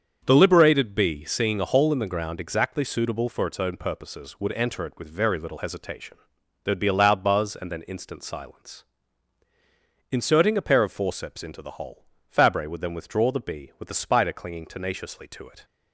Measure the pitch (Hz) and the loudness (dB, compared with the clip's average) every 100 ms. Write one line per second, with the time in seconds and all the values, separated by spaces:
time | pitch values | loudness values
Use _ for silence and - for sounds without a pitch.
0 | _ _ - 139 180 175 156 143 113 98 | _ _ 4 6 8 8 8 6 0 0
1 | 92 76 76 - 110 104 90 135 156 143 | 0 0 -8 -2 -2 0 2 4 4 0
2 | 101 87 82 82 82 104 120 - 135 - | -2 -4 -4 -6 -4 -2 -2 -2 -4 -2
3 | 117 110 120 - 90 - 92 90 95 80 | -2 -2 -4 -2 -4 -2 -4 -4 -6 -6
4 | - 78 71 - 98 - 120 - 80 - | -10 -14 -16 -6 -6 -2 -4 -4 -8 -8
5 | 78 80 110 87 80 78 90 85 - 76 | -14 -2 -2 -2 -6 -8 -8 -8 -12 -12
6 | - - _ _ _ _ - 95 101 95 | -14 -20 _ _ _ _ -4 0 2 4
7 | 104 101 98 101 104 - 90 85 85 95 | 4 4 2 2 0 -6 -8 -8 -8 -10
8 | - 78 - 76 65 _ - - _ _ | -10 -14 -10 -10 -12 _ -20 -20 _ _
9 | _ _ _ _ _ _ _ _ _ _ | _ _ _ _ _ _ _ _ _ _
10 | _ 123 - 156 185 220 - 131 104 - | _ -4 2 4 4 0 2 4 4 0
11 | 95 - 76 - 82 76 71 - 67 - | -4 -2 -12 -10 -12 -12 -14 -12 -12 -12
12 | _ _ _ - 127 90 76 82 87 85 | _ _ _ 4 4 4 -4 -4 -4 -6
13 | - 104 120 127 101 76 69 _ - - | -4 2 2 0 -6 -8 -12 _ -8 -8
14 | - 123 90 - 87 85 78 95 92 95 | 2 2 2 -4 -10 -10 -10 -6 -6 -6
15 | - - 76 - 65 - _ _ _ | -10 -14 -18 -16 -18 -20 _ _ _